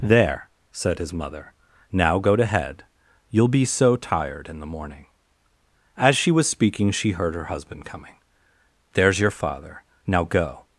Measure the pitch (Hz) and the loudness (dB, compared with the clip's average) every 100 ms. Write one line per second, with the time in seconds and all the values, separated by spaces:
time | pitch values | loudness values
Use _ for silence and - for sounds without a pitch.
0 | 104 117 87 67 - _ _ - 95 85 | 4 4 4 -2 -10 _ _ -6 -4 -4
1 | 82 85 71 73 - _ _ _ _ 92 | -6 -8 -8 -12 -18 _ _ _ _ 0
2 | 82 90 98 107 113 95 69 - _ _ | 2 2 2 2 2 -2 -4 -12 _ _
3 | _ _ _ 107 120 135 131 - 127 123 | _ _ _ 2 2 2 0 2 2 2
4 | - 85 71 73 71 80 76 78 73 71 | -2 -4 -4 -10 -14 -12 -10 -10 -12 -16
5 | - _ _ _ _ _ _ _ _ - | -20 _ _ _ _ _ _ _ _ 2
6 | 127 143 - 160 156 - 110 - 104 - | 4 4 2 2 2 2 0 2 -2 0
7 | 113 87 85 82 80 80 - - - 80 | -4 -2 -4 -4 -8 -10 -10 -16 -16 -16
8 | 71 _ _ _ _ _ _ _ _ - | -18 _ _ _ _ _ _ _ _ 2
9 | 95 92 104 - 78 69 71 - _ _ | 4 4 0 0 -6 -6 -14 -20 _ _
10 | - 92 85 95 80 67 _ | 0 0 2 0 0 -6 _